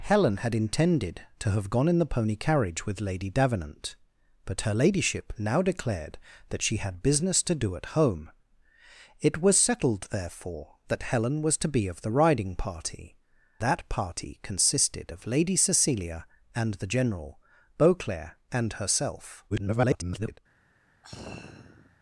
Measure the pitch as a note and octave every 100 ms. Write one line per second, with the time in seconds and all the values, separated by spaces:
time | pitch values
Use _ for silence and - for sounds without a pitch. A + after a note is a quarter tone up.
0 | - G#3+ D3+ G2 A#2+ A2 G#2+ - E3+ D#3+
1 | F#2 - - - G#2+ G#2+ G2 A#2 D#3 E3+
2 | D#3+ - A2 G#2+ - D3+ F#2+ E2+ - G2
3 | G2+ F#2 F#2+ C3 C3 G#2+ D2 - - -
4 | _ _ _ _ - F#2+ A2 G#2 D3+ F#3+
5 | - F2 - - G#2 C#3 F#3+ - B2 F2+
6 | D2+ - - - - - - A2 G2+ F2+
7 | C3+ C#3+ F#3 - - E3 G#2 F2 - D3+
8 | D3 E2+ D2+ - _ _ _ _ - -
9 | - - D3+ D#3 F#3+ F#3+ - A#3+ C3+ G#2
10 | - G2+ F2 - F2+ D#2+ D2 _ - A2+
11 | - B2 A2+ D3+ D#3 D3 E3 B2+ F#2+ E2+
12 | A2 B2 E3 B2+ F#2+ F2 G#2 E2 - -
13 | - _ _ _ _ _ A#2 F3 - -
14 | F#2+ - - - - F#2 - D3 - -
15 | - E2 G#2 C3 E3+ F#3 - E3+ - A2+
16 | E2+ E2 - _ _ A#2+ A2+ G2+ G2 B2
17 | B2+ F2+ C#2+ - _ _ _ - D#3+ F3+
18 | - F2 D#2 - _ B2+ A2+ - G2 -
19 | C3 D#2+ - - _ G2+ G2+ A2+ B2 -
20 | F2+ F2+ A2 - _ _ _ _ _ _
21 | - - - - - - - - - _